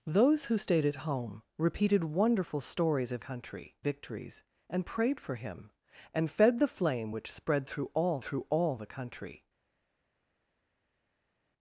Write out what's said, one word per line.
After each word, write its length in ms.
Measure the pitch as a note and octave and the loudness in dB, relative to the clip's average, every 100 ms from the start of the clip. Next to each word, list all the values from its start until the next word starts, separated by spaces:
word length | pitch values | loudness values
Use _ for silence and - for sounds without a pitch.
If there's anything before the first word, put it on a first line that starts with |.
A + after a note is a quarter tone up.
Those 400 | - E3+ C4 D4+ | 0 4 6 4
who 120 | - A3 | 2 -2
stayed 280 | - E3 | 2 2
at 100 | D3 C#3+ D#3 | 2 -2 -4
home 360 | C3+ A#2+ A2 _ - | -4 -4 -10 _ -2
repeated 460 | E3 - G#3 G3+ | -2 2 2 4
wonderful 560 | E3 D#3 A3+ A3+ E3+ D3 | 2 2 2 2 0 -4
stories 520 | - - E3 C#3+ A#2+ | -4 0 2 2 0
of 100 | B2 | -4
country 580 | - B2 - G2 - _ | -6 -10 -8 -12 -12 _
victories 640 | C#3+ C#3 - G#2+ F#2 - _ _ _ | -4 -4 -8 -8 -8 -14 _ _ _
and 160 | F3+ F3 | -4 -4
prayed 340 | - A#3 C#4 | 0 0 0
for 140 | - | -6
him 360 | A#2+ A2+ F2 G#2 _ _ - - | -6 -6 -10 -14 _ _ -20 -6
and 160 | D#3 D#3+ | -2 -2
fed 300 | - G#3+ A#3+ | 6 4 6
the 80 | C#4+ | 0
flame 440 | - E3+ B2 A2 | 2 0 0 -4
which 200 | G#2+ - | -6 -8
spread 360 | - - C#3+ C3+ | -8 0 0 0
through 240 | - C#3 | -6 -2
all 240 | D#3 F3+ C#3+ | 0 0 -2
through 240 | - C3+ - | -4 -6 0
all 240 | D#3 F3 | 0 0
the 120 | B2 G#2+ | -2 -8
country. 580 | - B2 - F#2 D2+ _ _ _ _ _ _ _ _ _ _ _ _ _ _ _ _ _ _ _ _ _ _ | -10 -10 -10 -12 -14 _ _ _ _ _ _ _ _ _ _ _ _ _ _ _ _ _ _ _ _ _ _